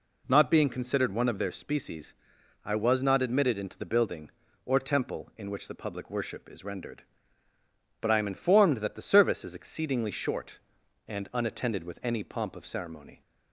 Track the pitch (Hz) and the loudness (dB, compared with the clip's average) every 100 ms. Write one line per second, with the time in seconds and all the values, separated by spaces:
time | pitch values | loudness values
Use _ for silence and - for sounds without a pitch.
0 | _ _ - 135 143 160 147 131 120 139 | _ _ 4 6 6 4 4 0 -2 0
1 | 127 101 123 101 98 - - 147 - 80 | 2 2 0 0 -4 -4 -4 -4 -4 -10
2 | 78 _ _ _ _ _ 104 107 113 127 | -10 _ _ _ _ _ -4 0 2 2
3 | 135 135 127 131 131 98 98 - 87 117 | 2 2 2 2 2 0 -4 -8 -2 0
4 | 117 82 76 _ _ _ - 131 131 143 | 0 -4 -12 _ _ _ 0 0 2 -2
5 | 123 82 78 - 101 101 - 98 107 87 | 0 -6 -8 -10 -6 -6 -8 -8 -6 -8
6 | - 101 92 - - 78 95 98 71 65 | -6 -4 -4 -10 -14 -12 -8 -8 -10 -14
7 | _ _ _ _ _ _ _ _ _ _ | _ _ _ _ _ _ _ _ _ _
8 | 107 110 104 98 - 208 190 120 104 - | 2 2 0 -2 4 6 6 4 -2 -4
9 | - 202 139 95 92 85 - - 156 127 | 4 6 6 0 -6 -10 -10 -6 -2 0
10 | 110 98 - 98 - - _ _ _ _ | -2 -2 -2 -4 -6 -20 _ _ _ _
11 | - 104 98 123 117 - 123 101 82 - | -8 -8 -4 -2 -2 -2 -2 -2 -6 -6
12 | 123 117 101 120 104 92 - 110 87 80 | -4 -2 -4 -4 -6 -6 -8 -8 -6 -10
13 | 71 - _ _ _ | -14 -20 _ _ _